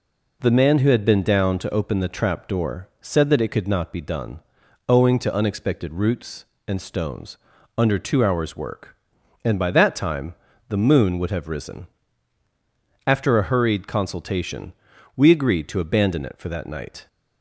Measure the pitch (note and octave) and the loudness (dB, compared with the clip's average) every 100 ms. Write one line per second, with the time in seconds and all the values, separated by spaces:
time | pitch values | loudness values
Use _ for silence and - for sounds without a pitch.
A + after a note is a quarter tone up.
0 | _ _ _ _ B2 A#2+ C#3 D3+ C#3 A#2+ | _ _ _ _ 2 4 4 4 4 4
1 | G#2 G#2 F#2 G2+ F#2+ F#2 - G#2+ G2+ G2 | 4 2 4 2 2 0 -2 -4 -2 -2
2 | F#2 - G#2 E2 - F#2 D#2 D2 F#2+ _ | -2 -2 -2 -2 -4 -4 -4 -6 -14 _
3 | - D3+ D3 C#3 A2 A2 F#2+ F#2+ E2 E2+ | -2 0 2 2 2 -2 -2 -2 -2 -8
4 | D#2+ D#2 A1+ B1 _ _ _ _ - B2 | -6 -6 -6 -14 _ _ _ _ 2 4
5 | B2+ B2 - G#2 G#2+ - - E2+ D#2+ E2 | 4 2 0 -2 -2 -2 -6 -6 -8 -2
6 | G#2 A#2+ - - _ _ - F#2+ - G2 | -2 -2 -8 -20 _ _ -8 -8 -6 -6
7 | D#2 G#1+ - - _ _ _ - A2+ G2+ | -6 -8 -14 -20 _ _ _ 0 2 2
8 | - C#3 G#2+ F2 D#2 - C2 - - _ | 0 0 2 0 -4 -8 -10 -10 -20 _
9 | _ _ _ _ A#2 G2 F2+ A#2 G3+ - | _ _ _ _ -2 0 2 2 2 0
10 | F2 D2 D2+ - _ _ _ G2+ A#2 D3 | -6 -6 -8 -14 _ _ _ 0 4 4
11 | G2 F2+ F2+ F#2+ D2+ D2+ - - F2 _ | 4 0 -4 -4 -6 -10 -10 -14 -18 _
12 | _ _ _ _ _ _ _ _ _ _ | _ _ _ _ _ _ _ _ _ _
13 | - C3+ C#3+ A2+ F#2+ B2+ A#2 G2+ - A2 | -2 0 2 2 2 0 2 0 -2 -4
14 | F#2+ F2+ - F#2+ F2 A#1+ G1+ - _ _ | -4 -6 -4 -4 -4 -10 -12 -16 _ _
15 | - - D3 E3 C3 F2 D2+ F#2+ E2 G#2+ | -16 4 6 6 2 0 -2 -4 0 2
16 | G2+ E2 C2+ - F2+ E2 - D2 G#1+ - | 2 0 -8 -10 -8 -8 -8 -10 -12 -16
17 | - _ _ _ | -20 _ _ _